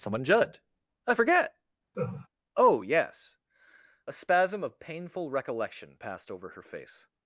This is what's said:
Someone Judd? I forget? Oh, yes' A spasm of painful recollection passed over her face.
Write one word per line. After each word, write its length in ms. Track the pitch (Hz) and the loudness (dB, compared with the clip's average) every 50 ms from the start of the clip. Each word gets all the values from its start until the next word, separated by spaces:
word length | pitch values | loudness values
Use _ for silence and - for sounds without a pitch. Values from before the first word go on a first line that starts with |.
Someone 220 | - 104 104 117 131 | -4 -4 -4 -2 2
Judd? 380 | 143 190 233 - - - - _ _ _ _ _ _ _ _ _ | 4 4 4 4 2 -2 -20 _ _ _ _ _ _ _ _ _
I 80 | - | 0
forget? 440 | 240 - 196 - 349 359 - - _ _ _ _ _ _ _ _ _ - - - - - - _ _ _ _ _ _ | 2 4 6 6 6 4 4 0 _ _ _ _ _ _ _ _ _ -6 -6 -6 -6 -12 -14 _ _ _ _ _ _
Oh, 240 | - 247 254 165 113 | 6 6 6 6 4
yes' 560 | 92 98 143 165 131 - - - - - - _ _ _ _ _ _ _ _ - _ _ _ _ _ | 0 0 0 0 0 0 -6 -16 -18 -18 -20 _ _ _ _ _ _ _ _ -20 _ _ _ _ _
A 40 | - | -10
spasm 520 | 139 - - - 180 180 185 185 202 202 170 | -10 -10 0 2 4 4 4 2 0 -6 -6
of 160 | 123 _ _ | -8 _ _
painful 500 | - - 156 165 180 175 - 185 175 143 | -14 -12 -12 -10 -12 -10 -8 -8 -6 -2
recollection 680 | 131 135 - - 123 113 107 98 - - - 73 69 _ | -4 -4 -4 -4 -4 -4 -4 -6 -6 -16 -18 -20 -18 _
passed 320 | - 110 95 87 - - | -10 -10 -10 -10 -10 -12
over 180 | 98 90 92 85 | -12 -12 -12 -14
her 140 | - 95 87 | -16 -16 -16
face. 420 | - - 78 64 - - - - _ _ _ _ | -14 -14 -14 -14 -14 -18 -18 -20 _ _ _ _